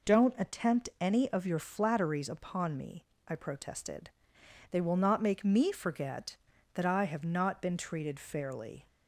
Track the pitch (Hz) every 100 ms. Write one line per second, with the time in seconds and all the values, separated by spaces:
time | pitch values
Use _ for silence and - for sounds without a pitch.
0 | - 214 247 240 190 - 233 240 - _
1 | 180 226 269 190 185 160 - - 214 233
2 | 165 151 135 - - 185 170 139 - 170
3 | _ _ - 160 - 139 - - - 71
4 | - _ _ _ - - - 180 170 180
5 | 196 226 214 196 202 202 349 392 185 156
6 | 135 123 - - _ _ _ - 180 185
7 | 196 151 165 175 190 185 180 175 - 160
8 | 151 143 - 151 139 123 113 - - _